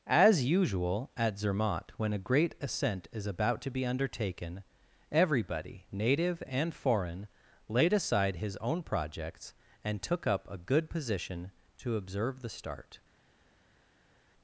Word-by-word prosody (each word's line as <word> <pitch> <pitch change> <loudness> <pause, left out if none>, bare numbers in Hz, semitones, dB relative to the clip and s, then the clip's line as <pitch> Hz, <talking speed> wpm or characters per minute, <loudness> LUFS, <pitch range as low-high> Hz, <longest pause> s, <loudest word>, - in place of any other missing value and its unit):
As 205 -11 +8
usual, 120 - +2
at 115 -5 +1
Zermatt, 105 0 0
when 110 -1 0
a 105 - 0
great 130 - +3
ascent 105 - -1
is 105 -2 -5
about 105 +5 0
to 135 - -3
be 130 0 -1
undertaken, 105 -8 -3 0.5
everybody, 120 - +2
native 140 - +2
and 140 +5 -1
foreign, 100 -6 0 0.4
laid 130 - +4
aside 100 - +3
his 100 +3 -4
own 155 +11 -1
projects 80 - -5 0.3
and 105 -2 -2
took 175 +10 -1
up 100 -2 +1
a 100 - -7
good 145 - +1
position 95 - -4 0.3
to 120 -3 -2
observe 105 +7 -3
the 115 - -6
start. 110 - -10
110 Hz, 135 wpm, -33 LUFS, 95-135 Hz, 0.5 s, As